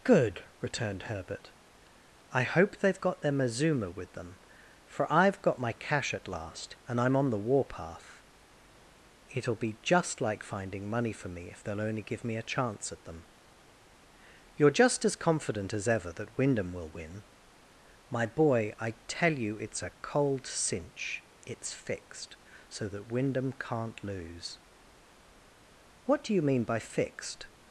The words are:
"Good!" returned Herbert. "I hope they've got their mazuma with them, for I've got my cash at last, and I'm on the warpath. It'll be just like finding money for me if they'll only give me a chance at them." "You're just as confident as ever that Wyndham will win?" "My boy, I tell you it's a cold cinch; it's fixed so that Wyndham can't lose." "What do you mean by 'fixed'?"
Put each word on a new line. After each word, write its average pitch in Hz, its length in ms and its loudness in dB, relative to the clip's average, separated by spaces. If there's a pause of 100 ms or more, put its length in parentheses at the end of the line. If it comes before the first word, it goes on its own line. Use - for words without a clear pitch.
"Good!" 135 400 6 (180)
returned 104 420 -4
Herbert. 98 480 -8 (800)
"I 127 100 2
hope 170 360 4
they've 190 220 2
got - 220 0
their 147 100 2
mazuma 131 600 2
with 90 220 -10
them, 90 260 -14 (440)
for - 300 -2
I've 190 300 6
got 165 160 4
my 120 140 -2
cash - 420 -2
at 95 120 -8
last, 82 480 -10 (120)
and 123 120 0
I'm 127 160 4
on 139 140 4
the 113 80 2
warpath. 101 880 -2 (1040)
It'll 120 260 -2
be 107 280 -4
just - 360 2
like 107 220 -2
finding 98 480 -6
money 117 220 0
for - 180 -10
me 87 220 -10
if - 120 -20
they'll 104 180 -4
only 110 200 -2
give 107 220 -8
me 113 120 -4
a 110 60 -4
chance 120 500 -4
at - 120 -14
them." 82 240 -16 (1300)
"You're 147 160 8
just 240 340 4
as 202 100 2
confident 110 560 0
as 104 160 -2
ever 101 260 2
that 104 220 -10
Wyndham 117 380 2
will 85 160 -8
win?" 85 340 -12 (840)
"My 117 160 2
boy, 117 540 4
I 113 160 -4 (120)
tell 160 300 2
you 107 220 -2
it's - 240 -8
a 92 80 -8 (100)
cold 139 460 0
cinch; - 760 -6 (220)
it's - 280 -10
fixed - 640 -10 (320)
so 107 200 -6
that 101 220 -8
Wyndham 131 420 0
can't 113 500 -6
lose." 87 540 -10 (1500)
"What 285 180 2
do 220 100 -2
you 185 80 4
mean 135 220 2
by 113 160 0
'fixed'?" - 680 -6 (240)